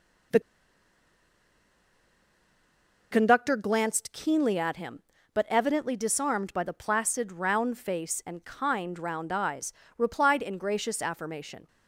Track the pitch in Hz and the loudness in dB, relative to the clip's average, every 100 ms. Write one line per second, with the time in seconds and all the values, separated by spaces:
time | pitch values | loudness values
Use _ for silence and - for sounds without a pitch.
0 | _ _ _ 226 - _ _ _ _ _ | _ _ _ 2 2 _ _ _ _ _
1 | _ _ _ _ _ _ _ _ _ _ | _ _ _ _ _ _ _ _ _ _
2 | _ _ _ _ _ _ _ _ _ _ | _ _ _ _ _ _ _ _ _ _
3 | _ 233 220 240 262 247 190 220 220 - | _ 4 6 6 4 -2 2 2 2 -2
4 | - - - 311 262 185 165 160 151 - | -6 -6 0 2 2 0 -2 -4 -10 -14
5 | _ _ _ 208 - 226 254 302 247 240 | _ _ _ -4 2 2 2 0 -2 -4
6 | 220 - 285 214 196 185 175 170 - 214 | -2 0 0 -2 -2 -4 -4 -6 0 0
7 | 220 - 214 170 185 214 240 233 - 175 | 0 -4 -6 -2 0 2 0 -2 -4 -4
8 | 160 - - 175 - - 277 233 175 170 | -4 -6 -6 -12 -14 -4 -2 -2 -4 -6
9 | 170 160 165 190 185 139 - - - - | -6 -6 -4 -2 -2 -4 -10 -12 -20 -2
10 | 233 - 277 285 - 185 190 208 - - | -2 4 4 4 0 -4 -2 -2 -2 -4
11 | 151 170 160 156 - - - _ | -4 -4 -8 -8 -10 -16 -20 _